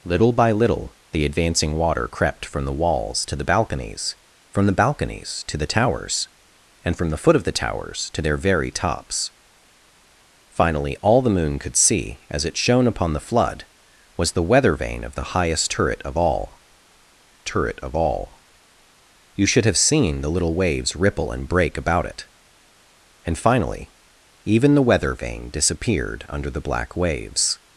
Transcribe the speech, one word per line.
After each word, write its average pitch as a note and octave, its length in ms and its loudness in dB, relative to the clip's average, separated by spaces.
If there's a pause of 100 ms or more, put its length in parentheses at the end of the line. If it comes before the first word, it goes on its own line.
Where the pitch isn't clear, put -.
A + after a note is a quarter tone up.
Little A2+ 300 4
by A#2 180 4
little G#2+ 440 0 (160)
the D2+ 140 0
advancing E2 500 0
water D#2 320 0
crept - 400 -2
from C#2+ 200 -6
the C#2 80 -4
walls C#2 520 -2
to - 100 -6
the C#2+ 80 -6
balconies, B1+ 720 -2 (360)
from G2+ 140 2
the G2+ 80 4
balconies E2+ 760 -2
to - 100 -6
the D2 100 -2
towers, E2+ 640 -2 (560)
and F2 120 -2
from E2+ 120 -2
the D#2 80 -2
foot E3 180 4
of C3+ 80 2
the - 80 -2
towers G1+ 600 -6
to - 80 -4
their D2+ 160 0
very D2 340 0
tops. - 600 -4 (1200)
Finally, D2 520 0
all A2+ 200 6
the B2+ 80 2
moon D#2 300 2
could - 160 -8
see A#1+ 540 0
as - 160 -4
it D#2+ 100 -4
shone B2 320 4
upon F2+ 260 0
the D2 60 -2
flood - 460 -2 (500)
was - 180 -2
the F2 100 0
weather G#2+ 320 4
vane A#1 280 -6
of A#1+ 120 -12
the - 180 -8
highest E2+ 380 0
turret C#2+ 320 -2
of C#2 140 -6
all C2 440 -2 (840)
turret C#2+ 340 -2
of C2+ 140 -10
all. B1 460 -2 (920)
You G2+ 100 2
should A2 200 2
have G#2+ 120 2
seen F#2 440 2
the D2 100 -2
little E2+ 240 0
waves D#2 400 0
ripple E2 360 0
and C2 180 -8
break E2+ 280 2
about E2 280 0
it! - 220 -14 (1000)
And E2+ 120 -2
finally, E2 540 0 (540)
even A#2+ 300 6
the C#3+ 80 6
weather F2+ 320 4
vane A#1+ 340 -10
disappeared C#2+ 800 -2
under C#2+ 200 -6
the C2+ 120 -6
black A#1+ 340 -4
waves. C2+ 640 -2 (180)